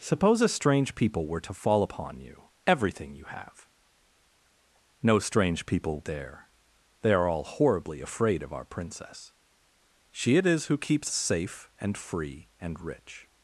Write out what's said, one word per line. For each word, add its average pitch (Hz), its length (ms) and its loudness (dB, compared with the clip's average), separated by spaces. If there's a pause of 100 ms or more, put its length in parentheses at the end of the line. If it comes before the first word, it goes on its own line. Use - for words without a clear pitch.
"Suppose 214 380 4
a 226 80 4
strange 139 460 2
people 95 320 0
were 82 140 -4
to - 120 -12
fall 104 300 4
upon 69 400 -6
you, - 260 -18 (200)
everything 95 480 0
you 73 80 -18
have!" - 460 -16 (1300)
"No 110 160 6
strange 90 480 0
people 80 320 -2
dare; 73 540 -10 (500)
they 110 100 4
are 90 160 4
all 80 160 0
horribly 85 580 0
afraid 107 420 0
of 73 100 -12
our 64 120 -10
princess. - 680 -12 (760)
She - 260 2
it 190 80 4
is 165 220 2
who 147 100 2
keeps - 340 0
safe - 680 -4
and 101 180 -2
free 78 520 -8 (100)
and 82 200 -8
rich!" - 480 -14 (160)